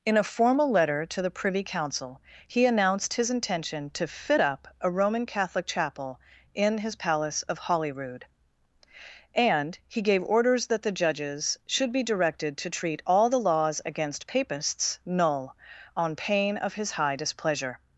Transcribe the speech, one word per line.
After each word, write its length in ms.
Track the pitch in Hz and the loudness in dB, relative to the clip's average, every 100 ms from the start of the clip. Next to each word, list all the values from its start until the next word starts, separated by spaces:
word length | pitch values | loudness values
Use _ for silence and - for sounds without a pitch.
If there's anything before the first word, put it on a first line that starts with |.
In 140 | - 214 | 4 2
a 60 | |
formal 480 | 196 - 233 269 294 | 2 4 4 6 4
letter 340 | 202 156 147 | 4 4 2
to 160 | 165 - | -4 -2
the 80 | 180 | -4
Privy 320 | - 202 190 | 0 0 0
Council 600 | 190 180 147 - 127 131 - - - | -2 -4 -2 -4 -8 -14 -20 -20 -4
he 180 | 240 | 4
announced 480 | 247 220 190 196 - | 4 6 4 2 -2
his 160 | - 240 | -2 0
intention 640 | 247 233 175 156 151 143 | -2 -2 -4 -2 -6 -6
to 160 | - 165 | -4 -6
fit 340 | - - 294 | -6 2 4
up 300 | 147 135 - _ | 4 0 -12 _
a 100 | 185 | -2
Roman 360 | 180 202 226 | 2 2 0
Catholic 400 | 240 208 185 185 | -2 -2 -2 -2
chapel 560 | - 190 151 - 135 - _ - _ | -2 -2 -2 -4 -10 -12 _ -20 _
in 240 | - 208 220 | 0 0 0
his 180 | 220 | -4
palace 460 | 214 180 156 151 160 | -4 0 0 0 -4
of 160 | - 170 | -6 -6
Holyrood; 680 | - 170 151 135 131 123 - _ _ _ _ _ _ - - - _ | 0 0 0 -6 -10 -12 -18 _ _ _ _ _ _ -20 -20 -20 _
and 420 | - 233 156 143 - _ | 0 2 2 0 -8 _
he 120 | 233 | -2
gave 220 | 208 196 | 2 2
orders 440 | 175 226 240 247 - | 4 2 4 2 0
that 160 | 220 | -2
the 100 | 220 | -2
Judges 680 | 180 165 151 143 143 - - | 0 0 0 -6 -4 -4 -4
should 260 | - - 262 | -4 -2 0
be 120 | 262 | 0
directed 520 | 240 202 165 - 151 143 | 0 2 0 0 -6 -4
to 100 | 180 | -8
treat 340 | - 170 151 | -4 -4 -4
all 240 | - 190 233 | 2 4 4
the 120 | 254 | 4
laws 400 | 196 160 156 156 | 2 2 2 -2
against 400 | - 156 151 143 | -6 -4 -4 -6
Papists 760 | - 262 269 143 151 - - - | -4 -4 -2 -4 -6 -4 -6 -6
null, 520 | - 180 165 139 131 - - - - - | -4 0 2 0 -6 -16 -20 -20 -10 -4
on 180 | 165 | -4
pain 400 | 226 - 202 202 | -4 -2 0 0
of 200 | 202 196 | -2 -6
his 160 | 214 208 | -6 -6
high 260 | - 147 135 | -2 -2 -2
displeasure. 640 | 151 - 160 143 131 120 _ | -6 -4 -2 -2 -6 -10 _